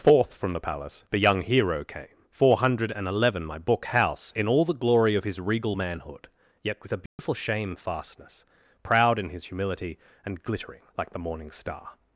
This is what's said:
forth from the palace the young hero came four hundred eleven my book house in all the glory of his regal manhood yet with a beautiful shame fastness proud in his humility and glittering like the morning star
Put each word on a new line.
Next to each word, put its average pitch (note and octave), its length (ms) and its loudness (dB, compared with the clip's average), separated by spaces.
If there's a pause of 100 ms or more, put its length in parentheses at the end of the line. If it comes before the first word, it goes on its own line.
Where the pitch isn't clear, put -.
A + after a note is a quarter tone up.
forth D3 320 6
from F#2 200 -4
the E2 60 -4
palace D2 520 -8
the G#2 80 0
young G2 240 4
hero F#2 400 0
came - 240 -14 (240)
four B2+ 260 6
hundred A2+ 380 0
eleven G2+ 500 0
my D#2 140 -10
book G#2 260 0
house F#2+ 500 -2
in G#2+ 140 -2
all C#3 160 2
the E3 100 -2
glory A#2+ 400 2
of G2+ 120 -2
his F#2 160 -6
regal G#2+ 340 -2
manhood F2 540 -8 (340)
yet G#2 220 -6
with - 80 -6
a G#2+ 40 -2
beautiful - 380 -8
shame G#2+ 400 -4
fastness - 720 -10 (400)
proud A#2 340 6
in F2+ 120 -6
his F2 160 -10
humility F#2 520 -6 (240)
and G2 200 -8
glittering - 400 -8 (160)
like - 160 -8
the F2 100 -8
morning D#2+ 260 -8
star - 460 -12 (180)